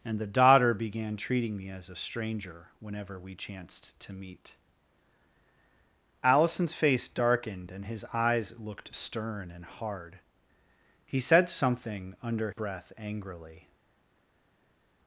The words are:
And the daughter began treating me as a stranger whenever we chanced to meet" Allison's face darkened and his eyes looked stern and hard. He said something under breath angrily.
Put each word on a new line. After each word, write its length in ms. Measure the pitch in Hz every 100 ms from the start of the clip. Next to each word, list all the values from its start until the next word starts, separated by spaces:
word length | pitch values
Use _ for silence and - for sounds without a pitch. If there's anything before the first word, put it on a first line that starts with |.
And 140 | 117 107
the 100 | 104
daughter 460 | 117 127 135 123
began 420 | 107 110 110 110
treating 400 | 107 - 127 117
me 140 | 101 95
as 200 | 92 90
a 60 |
stranger 720 | 92 - 117 110 110 95 82 87 _
whenever 400 | 107 104 98 95
we 160 | 92
chanced 640 | 92 - 95 87 - - -
to 140 | -
meet" 420 | 95 95 90 - - _ _ _ _ _ _ _ _ _ _ _ _ _ _ _ _
Allison's 500 | 127 139 165 - 170
face 340 | - 147 127 -
darkened 640 | - 120 123 113 95 90
and 140 | 95
his 200 | 98 113 -
eyes 400 | 117 117 120 104 117
looked 360 | 107 101 -
stern 560 | - - 113 113 104 90
and 140 | 87
hard. 540 | 85 - 110 98 85 92 _ _ _ _ _ _ _ _
He 140 | _ 135
said 300 | - 165 180
something 680 | - 131 120 113 104 92 95
under 300 | 117 113 110
breath 420 | - 107 92 - -
angrily. 720 | 107 107 98 87 80 82 - _ _ _ _ _ _ _ _ _ _ _ _ _